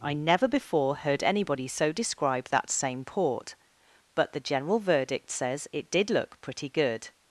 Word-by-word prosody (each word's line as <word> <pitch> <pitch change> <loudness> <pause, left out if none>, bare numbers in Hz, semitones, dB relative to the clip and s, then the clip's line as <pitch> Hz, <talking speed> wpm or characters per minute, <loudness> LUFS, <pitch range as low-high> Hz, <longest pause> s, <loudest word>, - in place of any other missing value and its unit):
I 145 0 -2
never 170 - +4
before 160 - +1
heard 140 -1 0
anybody 145 -10 +1
so 155 +4 +1
describe 140 - -1
that 135 - +1
same 130 -1 0
port, - - -2 0.6
but - - +1
the - - -4
general 150 - 0
verdict 175 - +1
says 130 +2 -3
it 150 - -7
did 195 +6 +3
look 215 - -1
pretty 140 +1 -8
good. 130 -6 0
145 Hz, 165 wpm, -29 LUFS, 135-175 Hz, 0.6 s, never